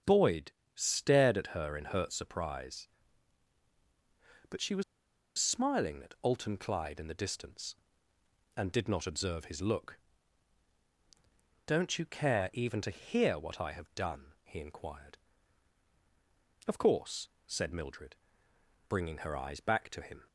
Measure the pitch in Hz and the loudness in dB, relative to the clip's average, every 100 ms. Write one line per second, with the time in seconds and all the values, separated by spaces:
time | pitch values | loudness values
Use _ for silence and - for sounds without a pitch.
0 | - 202 151 82 - _ _ - - - | 6 8 8 4 -6 _ _ -6 -2 0
1 | - 139 131 98 - 87 76 73 - 98 | 6 8 8 4 -2 -4 -2 -4 -2 -2
2 | 85 - - - 80 67 65 - - _ | -2 -6 -6 -4 -4 -4 -8 -12 -16 _
3 | _ _ _ _ _ _ _ _ _ _ | _ _ _ _ _ _ _ _ _ _
4 | _ _ _ - - - - - - _ | _ _ _ -20 -12 -6 -2 -2 -4 _
5 | _ _ _ - - - 269 262 95 71 | _ _ _ -2 0 2 2 2 0 -4
6 | 67 - 123 123 - 101 - 95 76 76 | -14 -2 0 0 -2 -4 -2 -2 -2 -8
7 | 80 80 98 - 67 - - - _ _ | -8 -4 -4 -4 -10 -12 -12 -12 _ _
8 | _ _ _ _ _ - 95 120 107 92 | _ _ _ _ _ -4 0 0 0 0
9 | 92 78 95 82 - 85 98 101 - - | -2 -2 -2 -4 -6 -4 0 -2 -4 -20
10 | _ _ _ _ _ _ _ _ _ _ | _ _ _ _ _ _ _ _ _ _
11 | _ - _ _ _ _ - 151 180 - | _ -20 _ _ _ _ 0 2 2 -2
12 | 165 - 147 110 95 - 120 110 104 - | -4 0 4 4 2 0 0 0 -4 -8
13 | - 233 202 80 76 - 82 76 78 - | -2 4 4 2 -6 -4 -6 -6 -10 -4
14 | 90 69 67 - _ 85 73 - 80 71 | -4 -4 -12 -20 _ -10 -10 -10 -12 -12
15 | 71 - _ _ _ _ _ _ _ _ | -18 -20 _ _ _ _ _ _ _ _
16 | _ _ _ _ _ _ - - 214 92 | _ _ _ _ _ _ -6 4 4 4
17 | - - - _ - - 82 85 69 - | 0 -10 -12 _ -10 -4 -2 -2 -6 -8
18 | 73 - _ _ _ _ _ _ _ 98 | -16 -20 _ _ _ _ _ _ _ -2
19 | 85 76 80 69 67 73 - 110 - - | -2 -6 -6 -4 -6 -4 2 2 0 -12
20 | - - - | -12 -16 -16